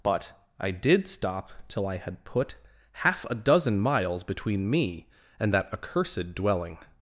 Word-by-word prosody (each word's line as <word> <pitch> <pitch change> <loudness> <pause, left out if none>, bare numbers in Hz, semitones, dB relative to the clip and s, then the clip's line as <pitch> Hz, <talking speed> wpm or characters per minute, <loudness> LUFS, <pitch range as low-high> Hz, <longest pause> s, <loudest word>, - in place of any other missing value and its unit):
But - - 0 0.3
I 95 - -1
did 165 - +4
stop 95 - -4 0.2
till 100 - -3
I 95 -1 -4
had 90 0 -11
put - - -2 0.4
half - - +2
a 125 - -1
dozen 115 - +4
miles 90 -8 +1
between 100 +1 -2
me 125 - 0 0.3
and 105 -2 +1
that 95 -1 +2
accursed 90 - -2
dwelling. 90 -4 0
100 Hz, 155 wpm, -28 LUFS, 90-125 Hz, 0.4 s, did